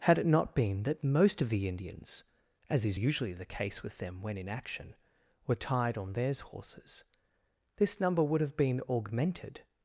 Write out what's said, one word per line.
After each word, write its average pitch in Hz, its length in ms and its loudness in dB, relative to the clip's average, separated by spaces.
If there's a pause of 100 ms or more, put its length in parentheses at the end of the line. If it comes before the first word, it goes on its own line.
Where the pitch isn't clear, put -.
Had 165 120 8
it 151 80 0
not 160 300 4
been 101 280 0
that 143 200 -2
most 147 380 4
of 120 80 0
the 98 180 0
Indians, - 560 -8 (460)
as 113 160 2
is 95 140 0
usually 110 360 -2
the 90 140 -10
case - 360 -6
with - 140 -10
them 92 240 -8
when 104 160 -6
in 92 100 -8
action, 101 480 -10 (520)
were 123 80 2
tied 120 420 0
on 98 140 -6
theirs 127 300 -2
horses, - 640 -12 (720)
this - 220 2
number 180 220 2
would 151 200 2
have 143 140 -2
been 127 340 2
augmented. 120 720 -2 (240)